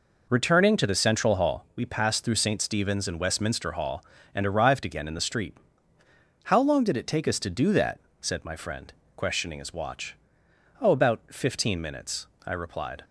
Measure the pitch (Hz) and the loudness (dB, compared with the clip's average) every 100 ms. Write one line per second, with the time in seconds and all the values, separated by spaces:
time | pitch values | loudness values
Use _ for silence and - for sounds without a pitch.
0 | _ _ _ 123 - 175 202 214 104 92 | _ _ _ 0 4 6 6 4 2 2
1 | 113 110 113 95 82 62 - - 120 - | 2 2 2 4 2 0 -10 -8 -6 -2
2 | 110 - - 110 107 104 - 104 98 101 | -2 0 -2 0 0 -2 -2 -2 0 -2
3 | 95 82 90 - 107 117 85 73 71 69 | -4 -2 -2 0 -2 -2 -4 -4 -6 -6
4 | _ - - - 98 104 123 139 92 80 | _ -20 -10 -4 0 4 4 2 -2 -6
5 | 76 80 - 120 87 - _ _ _ _ | -6 -4 -4 -4 -6 -12 _ _ _ _
6 | _ _ _ _ - 202 277 294 214 123 | _ _ _ _ 2 4 6 4 4 0
7 | - 156 143 - 101 92 170 175 62 - | 0 -2 0 -2 -2 0 2 4 0 -4
8 | _ _ - 85 82 80 87 67 73 _ | _ _ -6 -6 -8 -10 -8 -10 -12 _
9 | _ - 92 - 87 71 69 85 69 64 | _ -6 -4 -2 -6 -8 -10 -8 -8 -8
10 | - - _ _ _ _ _ _ 233 139 | -12 -14 _ _ _ _ _ _ 2 4
11 | 135 110 _ - 131 - 117 87 80 65 | 4 2 _ -4 -4 -2 -2 -2 -4 -10
12 | - - - _ - 90 85 - 67 71 | -10 -10 -12 _ -8 -6 -6 -8 -8 -10
13 | - | -16